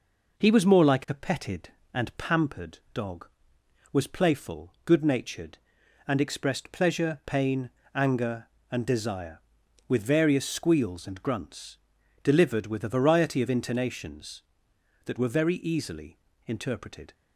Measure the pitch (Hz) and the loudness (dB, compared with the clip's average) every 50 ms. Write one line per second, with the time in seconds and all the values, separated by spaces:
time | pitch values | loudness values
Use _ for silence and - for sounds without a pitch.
0 | _ _ _ _ _ _ _ _ - 214 220 233 170 196 196 185 160 143 135 131 | _ _ _ _ _ _ _ _ 4 6 6 6 6 8 8 8 8 6 4 2
1 | - - - _ - - 175 - - - 95 85 - - _ _ _ _ - 127 | 0 -8 -10 _ -4 -4 -4 -4 -4 -8 -8 -8 -10 -18 _ _ _ _ -6 -4
2 | 117 104 _ - - - 165 160 160 139 - - 87 80 - _ _ _ _ 127 | -4 -4 _ -12 -2 0 2 2 2 -2 -4 -10 -14 -14 -16 _ _ _ _ -8
3 | 104 98 87 85 - _ _ _ _ _ _ _ _ _ _ _ _ _ - 139 | -8 -8 -10 -12 -16 _ _ _ _ _ _ _ _ _ _ _ _ _ 0 0
4 | 135 - - - 185 170 147 - - - 85 76 82 - _ _ _ - 170 151 | 0 0 -2 2 2 2 2 0 -4 -12 -12 -12 -12 -18 _ _ _ 4 4 4
5 | 151 151 131 117 - - - - 85 78 - _ _ _ _ _ _ _ _ _ | 4 0 0 0 -4 -8 -12 -12 -14 -14 -16 _ _ _ _ _ _ _ _ _
6 | _ - 143 139 147 - - - - 139 127 - _ - - - 180 170 165 - | _ -2 0 0 0 -2 -6 -4 -2 -2 -2 -2 _ -14 -4 0 0 0 2 0
7 | 165 160 156 139 _ - - 139 135 131 131 131 127 120 _ _ _ _ _ 135 | -4 -4 -4 -8 _ -4 -2 -2 0 0 -2 -2 -6 -8 _ _ _ _ _ 0
8 | 139 135 131 117 120 117 117 117 - _ _ _ _ _ 127 123 117 131 127 113 | 0 2 2 0 -2 -4 -6 -8 -12 _ _ _ _ _ -4 -4 0 0 -2 0
9 | 104 113 101 92 87 82 80 - _ _ _ _ _ _ _ _ _ _ 131 117 | 0 -4 -6 -6 -8 -12 -14 -18 _ _ _ _ _ _ _ _ _ _ 0 0
10 | 101 110 143 156 160 151 143 135 - - - - - 170 170 151 120 90 90 87 | 2 2 2 4 4 4 2 2 0 -4 -10 -4 2 2 2 2 2 -2 -6 -10
11 | - 101 95 - - 139 123 101 73 - - - - - - _ _ _ _ _ | -12 -12 -14 -6 -4 -4 -4 -4 -6 -12 -16 -18 -18 -20 -20 _ _ _ _ _
12 | _ _ _ _ _ 143 139 160 175 135 120 110 101 104 110 104 - 110 113 127 | _ _ _ _ _ 4 6 6 4 4 2 -4 -2 -2 -6 -6 -4 -2 0 2
13 | 131 151 160 170 165 151 - 139 120 127 127 120 117 - 120 123 127 123 - - | 4 4 4 4 2 2 0 -2 0 0 0 -2 -2 -2 -4 -2 -2 -4 -6 -10
14 | - 82 73 76 - - - - _ _ _ _ _ _ _ _ _ _ _ _ | -14 -14 -14 -14 -16 -18 -18 -20 _ _ _ _ _ _ _ _ _ _ _ _
15 | _ - - - 127 120 113 156 156 165 180 - - 165 165 151 - - 82 78 | _ -10 -4 -2 -2 0 0 0 0 0 -2 -2 -4 -2 -2 -2 -4 -6 -12 -12
16 | 78 78 - _ _ _ _ _ _ - 113 101 - 131 120 - - - - - | -14 -18 -20 _ _ _ _ _ _ -8 -8 -6 -4 -6 -6 -6 -8 -16 -16 -18
17 | 71 - _ _ _ _ _ | -20 -20 _ _ _ _ _